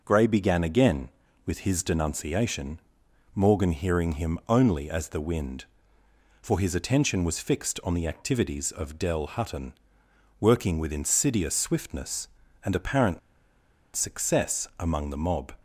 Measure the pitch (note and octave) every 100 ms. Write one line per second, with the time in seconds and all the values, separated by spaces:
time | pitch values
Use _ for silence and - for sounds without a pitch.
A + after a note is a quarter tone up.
0 | - G#2 A2+ G#2 F#2+ F2 E2+ D#2+ C3 D2
1 | C2 _ _ _ - F2 G2 F2 - E2
2 | D#2 D2 D2+ F2 A#2 - C#2 E2 _ _
3 | _ _ _ - G2 G2+ F#2+ D#2 F#2 F2
4 | E2+ D2+ E2 E2 - A#2 B2+ D#2 D2 E2
5 | - D#2+ D#2 E2 C2+ C2 - _ _ _
6 | _ _ _ _ - F#2 F#2+ F2 - C3+
7 | C#3+ G2 E2+ - - C#3 - - - F2
8 | E2 - - B2+ F2+ C#2+ D2 - D2+ D#2
9 | F2+ D#2+ D2 - A2 C#2+ B1+ - _ _
10 | _ _ _ _ G#2 A#2+ G#2 D#2+ D#2 D2
11 | C#2+ - D3 A2 D2+ - - E3 - -
12 | - - - _ _ _ - F2+ - C#3
13 | A2+ D#2+ _ _ _ _ _ _ _ -
14 | - - - D#3 D2 - - - E2 D2+
15 | D2 C#2+ E2 D#2+ C#2 -